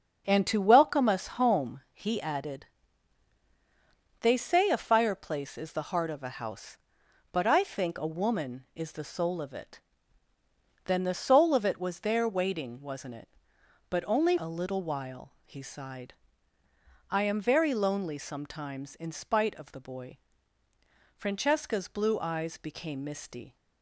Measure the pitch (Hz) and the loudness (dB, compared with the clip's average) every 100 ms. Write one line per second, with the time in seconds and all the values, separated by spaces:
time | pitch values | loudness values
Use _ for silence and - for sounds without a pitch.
0 | _ _ - 202 190 214 190 247 302 302 | _ _ 2 2 2 0 8 10 10 4
1 | 240 185 - - 247 180 123 131 _ _ | 2 2 -4 0 4 4 0 -10 _ _
2 | 202 233 156 143 147 139 - _ _ _ | -4 -4 -2 -4 -6 -10 -14 _ _ _
3 | _ _ _ _ _ _ _ _ _ _ | _ _ _ _ _ _ _ _ _ _
4 | _ _ 233 247 - 349 403 330 - 226 | _ _ 2 2 4 4 4 0 4 4
5 | 233 190 - 147 139 - 156 - - 180 | 4 -2 -6 -6 -6 -10 -6 -6 -2 -2
6 | 165 147 131 - 113 95 - - _ _ | -2 -4 -8 -8 -8 -10 -16 -20 _ _
7 | _ _ _ 175 196 320 403 - 170 - | _ _ _ 0 4 4 2 -2 -2 -2
8 | 160 160 214 208 135 127 - - 160 - | -6 -2 0 0 -4 -8 -14 -10 -8 -8
9 | 147 - 175 180 143 117 - - _ _ | -10 -2 -2 -2 -6 -10 -14 -20 _ _
10 | _ _ _ _ _ _ _ _ - 185 | _ _ _ _ _ _ _ _ -2 0
11 | 185 180 - 262 339 269 202 - 180 170 | 0 -4 6 6 8 2 0 -2 -6 -4
12 | 208 233 233 185 190 170 127 123 143 135 | -2 0 0 0 -2 -2 -6 -10 -10 -10
13 | 131 113 - _ _ _ _ _ _ 180 | -10 -12 -16 _ _ _ _ _ _ -4
14 | - 233 330 359 165 165 185 196 165 143 | 0 2 2 2 -2 -6 -2 -2 -2 -4
15 | 131 131 139 _ _ 139 135 - 135 131 | -6 -10 -16 _ _ -14 -12 -12 -10 -10
16 | 123 - _ _ _ _ _ _ _ - | -14 -18 _ _ _ _ _ _ _ -20
17 | _ 196 208 208 202 285 320 233 196 202 | _ 0 0 0 4 4 4 2 2 2
18 | 180 143 - 143 147 - 143 135 139 - | -2 -6 -8 -8 -8 -8 -8 -8 -10 -10
19 | 165 - - 220 220 - 143 131 127 127 | -10 -10 0 0 0 -4 -16 -16 -12 -12
20 | 127 139 _ _ _ _ _ _ _ _ | -12 -18 _ _ _ _ _ _ _ _
21 | _ _ 202 196 285 302 - 196 175 - | _ _ -6 0 2 2 0 -4 -4 -2
22 | 214 220 165 160 165 - 156 - 165 139 | 0 0 -2 -4 -4 -8 -12 -10 -8 -6
23 | 143 147 - 123 113 _ _ _ | -8 -10 -12 -14 -14 _ _ _